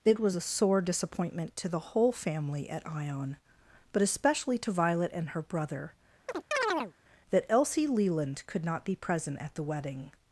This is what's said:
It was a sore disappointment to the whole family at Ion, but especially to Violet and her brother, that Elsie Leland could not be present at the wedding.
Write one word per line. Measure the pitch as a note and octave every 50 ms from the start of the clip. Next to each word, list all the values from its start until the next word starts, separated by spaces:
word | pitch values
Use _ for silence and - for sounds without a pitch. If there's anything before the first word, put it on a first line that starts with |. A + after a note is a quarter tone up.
| _
It | A3 A3 A3
was | A3 G3+ F3+
a | F3
sore | - - - - A3 F#3+ G3 F#3+
disappointment | F3+ F3+ F3 - - - - - F3 E3+ - F3 D#3+ - _
to | - -
the | F3+ E3+ E3
whole | - - - A3 A#3 B3 A#3+
family | - - F3 D#3 D#3 D3+ C#3+ D3 C#3+ - -
at | D#3 D#3 -
Ion, | - D#3 D3+ D3 D3 C#3+ C3+ C#3 C3+ C#3 - _ _ _ _ _ _ - - _ _
but | - G3+
especially | G3+ G3 - - - C#4 D4+ - - - B3 A#3+
to | - A#3
Violet | F#3+ F3 E3+ E3+ E3+ E3+ F3 E3+ -
and | F3 E3 D3
her | - E3
brother, | D#3+ _ - E3 D3+ - D3 C3+ D3 - - _ _ _ _ _ _ - - F4 - _ D5+ C#5 B4 G#4+ F#4 D#4 A#3 F3+ _ _ _ _ _ _ _ _
that | - F#3 - -
Elsie | A3 B3 D4 - - D#4+ D4+
Leland | D4 B3+ G#3+ G3+ F#3+ E3+ D#3+ D3 C3+ C#3 - -
could | - - F#3+ D#3+
not | E3+ E3 - -
be | - F#3+
present | - - - F3 E3 - D3+ C#3 -
at | - D3+ _
the | - D3+
wedding. | D3 D3+ D3 C#3 C#3+ C3+ C3 C3 - - _ _ _